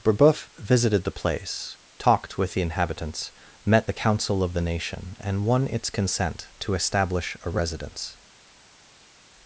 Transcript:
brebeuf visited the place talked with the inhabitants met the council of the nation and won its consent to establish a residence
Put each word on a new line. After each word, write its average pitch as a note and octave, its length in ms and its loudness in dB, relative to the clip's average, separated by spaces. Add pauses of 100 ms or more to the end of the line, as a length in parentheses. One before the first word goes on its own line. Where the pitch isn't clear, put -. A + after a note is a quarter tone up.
brebeuf C#3 540 4
visited G#2+ 460 4
the F#2+ 80 -2
place - 640 -6 (220)
talked - 400 2
with F#2+ 160 -2
the F#2 80 0
inhabitants F2 720 -4 (340)
met A2 240 4
the - 120 -4
council G#2 460 2
of F2 100 0
the F2 80 0
nation E2+ 600 -4
and G2+ 240 -2
won B2+ 240 2
its - 200 -4
consent F#2 600 -2 (100)
to - 160 -2
establish F2+ 680 -2
a F2+ 60 -4
residence E2 680 -4 (1300)